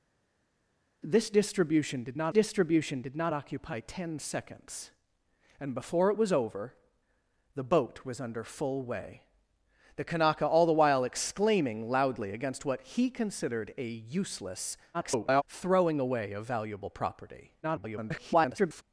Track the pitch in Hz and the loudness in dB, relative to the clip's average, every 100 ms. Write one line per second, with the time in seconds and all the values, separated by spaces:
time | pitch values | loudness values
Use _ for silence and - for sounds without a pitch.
0 | _ _ _ _ _ _ _ _ _ _ | _ _ _ _ _ _ _ _ _ _
1 | 160 196 226 202 202 - 156 156 143 131 | 2 2 4 2 2 0 2 2 0 -6
2 | 117 131 160 208 214 - 160 160 147 135 | -6 -4 2 2 2 0 2 2 0 -6
3 | 123 143 165 151 - 139 - 117 - - | -6 -4 -2 -2 -6 -10 -8 -8 -8 -8
4 | 170 151 - 135 - 85 - - - _ | -6 -6 -6 -6 -8 -20 -14 -14 -14 _
5 | _ _ _ _ _ _ 139 123 - 170 | _ _ _ _ _ _ -8 -6 -2 2
6 | 190 202 220 160 110 98 120 _ _ _ | 2 2 2 2 0 -6 -10 _ _ _
7 | _ _ _ _ _ 139 123 165 117 - | _ _ _ _ _ -10 2 2 2 -8
8 | 131 120 120 117 107 - 143 135 123 104 | -10 -8 -6 -8 -10 -4 -2 -2 -4 -6
9 | - 110 _ _ _ _ _ _ _ - | -8 -16 _ _ _ _ _ _ _ -10
10 | 143 165 156 151 147 160 170 156 151 135 | -6 2 4 4 4 6 6 6 6 6
11 | 123 - - - 214 208 135 110 113 131 | 2 -4 -6 0 4 4 2 -2 0 2
12 | 135 117 101 113 135 131 147 127 - - | 2 0 -6 -4 -6 -4 -4 -4 -4 -2
13 | 254 240 214 - 156 117 107 - 120 113 | -2 0 -4 -2 -4 -2 -6 -6 -6 -8
14 | 110 170 196 - 95 92 - - _ 170 | -4 -4 -4 -6 -8 -8 -8 -10 _ -8
15 | - 123 101 - - - 180 185 170 151 | -2 0 4 2 2 -6 4 4 6 2
16 | 127 123 101 101 117 120 110 101 98 - | 0 0 -2 -6 -4 -4 -4 -6 -10 -4
17 | 95 - - 65 - _ 156 160 110 110 | -4 -4 -18 -18 -20 _ -4 -4 -6 -8
18 | 110 - - 165 151 - 185 - _ | -6 -8 4 4 4 2 0 0 _